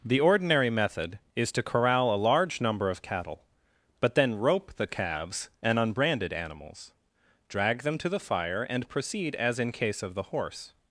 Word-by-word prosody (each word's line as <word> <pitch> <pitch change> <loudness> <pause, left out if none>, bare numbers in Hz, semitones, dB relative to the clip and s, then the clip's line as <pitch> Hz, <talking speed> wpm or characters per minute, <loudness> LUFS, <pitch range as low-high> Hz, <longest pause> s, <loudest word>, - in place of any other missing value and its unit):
"The 125 +3 +3
ordinary 160 - +5
method 105 -3 -2 0.2
is 115 0 0
to 120 - 0
corral 125 0 +3
a - - +1
large 150 - +3
number 110 -4 0
of 90 -1 -5
cattle, - - -7 0.6
but 120 0 +1
then 135 -5 +5
rope 150 - +1
the - - -2
calves - - -4
and 115 0 +2
unbranded 115 -2 +1
animals, 75 -2 -10 0.5
drag 110 +5 0
them 150 +1 -1
to 175 - -2
the 200 +2 -1
fire 85 - -2
and 125 0 -4
proceed 150 - -3
as 120 +2 0
in 120 0 -1
case 105 -3 -2
of 95 -4 -8
the 95 - -3
horse. - - -7
120 Hz, 175 wpm, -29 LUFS, 105-140 Hz, 0.6 s, ordinary